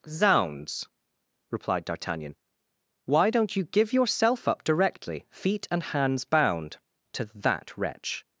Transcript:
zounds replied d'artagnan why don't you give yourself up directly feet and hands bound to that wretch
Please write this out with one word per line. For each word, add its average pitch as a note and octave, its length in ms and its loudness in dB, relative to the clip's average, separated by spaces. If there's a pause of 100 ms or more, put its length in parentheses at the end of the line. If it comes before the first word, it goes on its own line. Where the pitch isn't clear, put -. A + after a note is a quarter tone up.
zounds C3+ 800 0 (600)
replied F#2 360 -2
d'artagnan E2 500 -6 (680)
why D#3 240 4
don't A3+ 260 0
you G3 80 0
give G#3 300 2
yourself A#3+ 540 2
up - 160 0
directly D#3 680 -2
feet - 400 -2
and E3+ 140 -2
hands C3+ 420 0
bound F#2 520 0 (360)
to A#2 120 -4
that G#2 520 -4
wretch - 480 -6 (160)